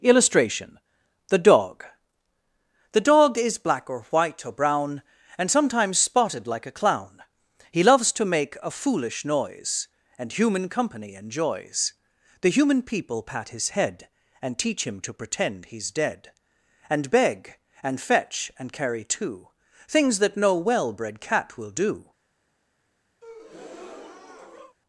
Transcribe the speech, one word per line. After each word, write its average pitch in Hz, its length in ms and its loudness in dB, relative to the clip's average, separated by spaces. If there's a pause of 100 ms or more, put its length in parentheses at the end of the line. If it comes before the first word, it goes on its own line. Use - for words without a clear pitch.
[Illustration] 190 760 4 (480)
The 190 100 2
Dog 147 480 6 (1080)
The 214 80 4
Dog 294 360 6
is 233 220 -2
black 147 280 -2
or 123 220 -8
white 160 380 0
or 120 40 -10
brown 143 520 -2 (340)
And 180 140 -2
sometimes 233 480 2
spotted 160 480 0
like 117 180 -6
a 135 60 -12
clown. 139 500 -2 (500)
He 170 120 0
loves 240 300 6
to 220 120 -2
make 165 380 -2
a 165 80 -6
foolish 147 560 -4
noise 101 640 -4 (280)
And 120 140 -10
Human 190 380 0
Company 113 460 -6
enjoys. 107 760 -6 (480)
The 185 80 2
Human 262 340 4
People 123 400 -6
pat - 280 -10
his 113 200 -8
head 113 380 -4 (340)
And 127 160 -6
teach - 300 -6
him 98 140 -10
to - 100 -12
pretend 110 540 -6
he's 107 260 -12
dead, 143 400 -6 (560)
And 147 220 -2
beg, 175 480 0 (260)
and 135 160 -4
fetch - 580 -2
and 127 140 -12
carry 120 320 -6
too; 107 460 -8 (360)
Things 262 340 2
that 202 180 2
no 202 180 4
well 170 380 0
bred 107 260 -8
Cat - 380 -4
will 107 140 -12
do. 143 340 -2 (2750)